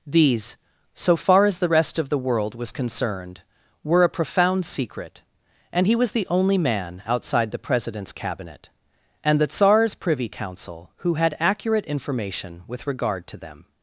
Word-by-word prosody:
These, 140 -8 +3 0.4
so 175 - +3
far 190 +4 +6
as 200 -4 0
the 175 -3 +1
rest 160 0 +2
of 150 -4 -1
the 145 -2 0
world 115 -5 -1
was 120 -2 -6
concerned, 95 -8 -5 0.4
were 175 +3 +5
a - - +4
profound 180 +2 +1
secret, 135 -9 -7 0.5
and 180 +1 +2
he 225 - +5
was 235 -2 +1
the 220 -6 -1
only 190 +2 +3
man 100 - -2
outside 115 -1 0
the - - -6
President's 115 -6 -3
Cabinet - - -9 0.6
and 150 0 +4
the 150 - +3
Tsar's 210 +2 +4
Privy 140 - -2
Council 90 -5 -10
who 175 -1 -1
had 165 -1 +1
accurate 210 +4 +1
information 105 - -5
with 125 +1 -9
regard 105 -10 -3
to - - -11
them. - - -16
145 Hz, 165 wpm, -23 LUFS, 110-180 Hz, 0.6 s, far